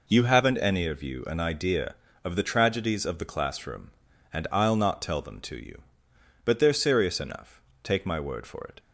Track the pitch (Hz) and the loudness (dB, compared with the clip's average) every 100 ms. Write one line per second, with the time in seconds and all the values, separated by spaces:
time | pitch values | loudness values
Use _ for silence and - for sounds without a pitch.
0 | _ 113 120 127 131 131 98 95 85 76 | _ 4 6 4 4 2 2 2 0 -4
1 | 67 64 55 82 85 78 92 85 62 - | -6 -8 -6 -4 -2 -2 0 0 -2 -10
2 | _ _ 90 87 98 120 113 117 113 104 | _ _ -4 -2 0 4 4 2 -2 -2
3 | 82 85 - 78 69 - - 50 50 _ | -4 -4 -6 -4 -4 -4 -10 -12 -14 _
4 | _ _ _ 80 80 98 110 110 101 - | _ _ _ -8 -2 2 2 4 0 -2
5 | - 76 65 50 - 64 52 50 - _ | -4 -4 -6 -14 -12 -12 -12 -18 -20 _
6 | _ _ _ _ - 117 151 139 151 127 | _ _ _ _ 0 4 4 4 2 4
7 | 92 - 67 - - - _ _ - 98 | 2 0 -8 -12 -16 -20 _ _ -2 -2
8 | 92 82 71 60 - 50 50 - _ | 0 -4 -4 -8 -10 -14 -14 -16 _